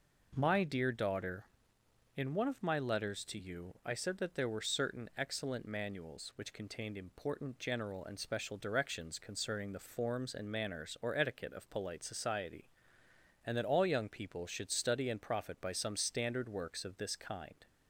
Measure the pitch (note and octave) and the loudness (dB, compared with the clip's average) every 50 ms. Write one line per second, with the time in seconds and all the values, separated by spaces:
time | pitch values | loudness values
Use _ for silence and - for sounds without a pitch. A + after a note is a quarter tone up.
0 | _ _ _ _ _ - - C3 C3+ D#3 F#3 G3+ F#3+ D3 B2 B2+ B2+ C3 A#2 A2+ | _ _ _ _ _ -6 0 4 6 6 6 6 4 2 2 4 4 2 2 2
1 | A2 G2 F#2+ F#2+ F#2+ F#2 F2+ F#2+ - - - _ _ _ _ _ _ _ _ _ | 2 2 2 2 0 -2 -4 -4 -8 -14 -20 _ _ _ _ _ _ _ _ _
2 | _ _ _ - C3+ C3 D3 F#3+ A#3 C#4 C4 - - E3+ D#3 D3 C3+ A#2+ A2+ G#2+ | _ _ _ -2 -2 0 2 2 2 2 0 0 2 2 4 4 4 4 4 4
3 | G#2+ G2+ G2+ - - - - G#2+ F#2 F#2 F2 F2 F2 F#2 - - _ A#2+ A#2+ - | 4 2 -2 -2 -6 -6 -6 -6 -6 -6 -6 -6 -6 -8 -12 -6 _ -2 -2 0
4 | - F3+ F#3 F#3+ F#3+ F3 - - C3 A#2 A2 G#2+ - - - - C#3 - - B2 | 0 0 0 0 -2 -2 2 2 2 2 2 0 0 0 2 2 2 0 0 -4
5 | A#2 - - - C#3 - - - - C3+ B2+ A#2 - - G#2+ G#2 G#2 G2+ G2 F#2 | -8 -6 -2 -4 -2 -2 -2 -4 -2 -2 -2 -2 -2 -2 -2 0 0 -2 -4 -6
6 | E2 D#2+ D2 - - - - - A2 - - - G#2+ G2 - - A2 G#2+ G#2 G2 | -8 -8 -10 -10 -10 -10 -8 -8 -10 -8 -8 -8 -8 -6 -4 -4 -4 -4 -4 -6
7 | F#2 F2 - - - C#3+ D3 - C#3+ C3+ B2 - - C3 B2 A#2 A2 G#2 G2 F#2 | -8 -8 -14 -4 -2 -2 -2 0 -4 -6 -6 -2 0 0 2 2 2 -2 -2 -4
8 | - - G2+ - - - A2+ A2 - - G#2+ G2+ - G#2 G#2 C3 C#3 - - - | -6 -6 -6 -8 -2 -2 -2 -2 0 -4 -4 -4 -2 2 4 4 4 2 -2 -4
9 | E2 E2 E2+ - - - G2+ - - - G#2+ G#2 G2+ G2+ G2 F2+ - - - - | -4 -6 -8 -8 -8 -6 -4 -2 0 0 0 0 0 -2 -4 -6 -8 -6 -2 0
10 | A#2+ A#2 A#2+ B2 B2+ B2+ - - G#2 G#2 G#2+ A2 A2 G2+ F2 D#2+ D2+ - - - | 2 2 2 0 0 -2 -4 -4 -2 0 0 0 0 0 -2 -4 -6 -8 -6 -2
11 | - A#2+ - D3 D3+ C3+ - - - - - - - _ - G#2+ F#2+ F2+ E2+ D#2+ | -2 0 2 4 2 2 0 -4 -8 -6 -6 -8 -10 _ -2 -2 -2 -2 -4 -4
12 | - - A#2 - - A#2+ A2 G#2 F#2 E2 D#2 - - - - - - - - - | -6 -6 -6 -2 0 0 0 0 -2 -4 -8 -10 -14 -16 -20 -20 -20 -20 -20 -20
13 | - - - - - - _ _ - A#2+ A#2 A#2+ A2+ G#2 C#3 E3+ F#3+ F#3 D3+ B2 | -20 -20 -20 -20 -20 -20 _ _ -4 0 2 2 4 6 6 6 6 6 6 2
14 | G#2+ G#2 - - G#2 F#2 - F2+ F2 - - - G#2 - - - - A#2+ A#2+ B2 | 2 0 -4 -6 -8 -4 -4 -6 -4 -4 -4 -6 -2 0 0 2 4 4 4 4
15 | C3 B2 A2+ G#2 - - A#2+ G#2 - - F2 - - F#2 F2+ - - A2 G#2 G2 | 4 0 0 -2 0 0 0 0 0 -4 -8 -4 -4 -2 0 0 0 0 0 0
16 | - - - B2 A#2 A#2+ A#2+ B2+ B2 A#2+ G#2 G2 F2 E2 - - - F#2+ F#2 - | 0 2 2 2 2 2 2 0 -2 0 -2 -2 -2 -2 -4 -6 -6 -6 -4 -4
17 | G#2+ - - - - - G#2+ F2+ D#2 - - _ - _ _ _ _ | -2 -2 -2 -6 -4 -6 -6 -6 -6 -10 -12 _ -20 _ _ _ _